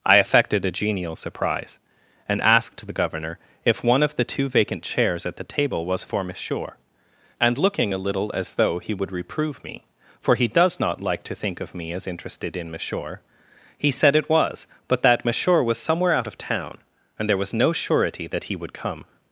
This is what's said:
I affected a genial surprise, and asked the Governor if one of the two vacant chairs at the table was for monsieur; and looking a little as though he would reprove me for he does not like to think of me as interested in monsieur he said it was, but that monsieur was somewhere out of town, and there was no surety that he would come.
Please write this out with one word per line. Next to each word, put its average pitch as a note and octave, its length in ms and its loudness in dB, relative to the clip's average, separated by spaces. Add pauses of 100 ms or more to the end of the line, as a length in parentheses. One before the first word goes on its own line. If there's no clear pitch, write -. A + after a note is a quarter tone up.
I G2 120 8
affected G2+ 480 4
a F#2 60 0
genial F#2 440 -2
surprise, - 640 -6 (480)
and G#2 140 0
asked A2+ 440 2
the G2+ 80 -10
Governor E2 440 -2 (260)
if - 200 2
one D3 180 4
of D3+ 140 0
the A#2+ 80 0
two C#3 260 -2
vacant G#2+ 340 2
chairs F#2+ 420 0
at F2 100 -6
the - 80 -10
table G2 420 -2
was F#2 180 -2
for G2+ 200 -2
monsieur; F#2 500 -6 (640)
and A#2+ 180 2
looking C#3 360 0
a F#2+ 60 -2
little G2 360 -2
as - 220 -4
though F#2 220 2
he G#2 160 -6
would F#2+ 180 -4
reprove C#3 520 -6
me - 200 -14 (380)
for B2 140 4
he A#2 120 2
does E3+ 340 2
not F2 180 0
like F#2 240 -2
to - 100 -8
think F#2 280 -6
of F2 120 -8
me E2+ 200 -6
as F#2 120 -6
interested F2 520 -6
in E2 120 -6
monsieur E2 520 -6 (560)
he D3 120 2
said C#3+ 260 4
it D3+ 120 2
was, D3+ 400 0 (220)
but B2 120 2
that A#2+ 220 4
monsieur D3 400 2
was A#2 140 2
somewhere F3 360 0
out A#2 140 0
of G#2+ 100 -8
town, F2 420 -6 (380)
and A2 140 -2
there G2 80 4
was G2 160 -2
no B2 180 4
surety G#2 540 0
that F2 180 -4
he G2 120 -4
would D#2+ 180 -8
come. E2 320 -6 (260)